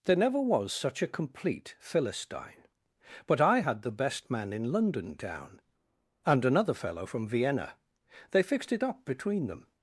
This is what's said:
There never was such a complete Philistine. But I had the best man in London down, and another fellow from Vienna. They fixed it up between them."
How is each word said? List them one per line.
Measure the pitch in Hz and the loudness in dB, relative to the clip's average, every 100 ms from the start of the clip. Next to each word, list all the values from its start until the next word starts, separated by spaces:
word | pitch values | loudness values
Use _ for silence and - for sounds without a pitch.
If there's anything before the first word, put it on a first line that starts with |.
There | - | 4
never | 180 240 277 | 4 4 2
was | 262 151 101 | 2 2 2
such | - 139 - | -2 -4 -2
a | 175 | -4
complete | - 151 - 185 - - - | -2 -6 -4 -4 -4 -8 -18
Philistine. | - 170 120 - - 67 62 - _ _ _ _ - - - | -2 0 0 -4 -10 -12 -12 -20 _ _ _ _ -20 -20 0
But | 139 | 4
I | 156 254 | 6 6
had | 170 107 | 2 -2
the | 123 | -6
best | 107 135 - _ | -2 -4 -4 _
man | 117 104 | -4 -2
in | 110 117 | -4 0
London | 196 214 131 87 | 2 0 0 -6
down, | 73 95 80 69 - _ _ _ _ _ _ | -10 -10 -10 -14 -20 _ _ _ _ _ _
and | - 139 | 2 4
another | 127 151 214 | 4 2 2
fellow | 123 92 82 | -2 -4 -6
from | 95 123 107 | -6 -6 -2
Vienna. | 120 131 135 73 - _ _ _ - - | 0 2 0 -4 -12 _ _ _ -20 0
They | 190 | 0
fixed | 185 277 - | 2 -2 -2
it | 226 | -2
up | 262 - | -2 -4
between | - 127 202 208 123 | -8 -6 -2 -2 -4
them." | 71 - _ | -6 -14 _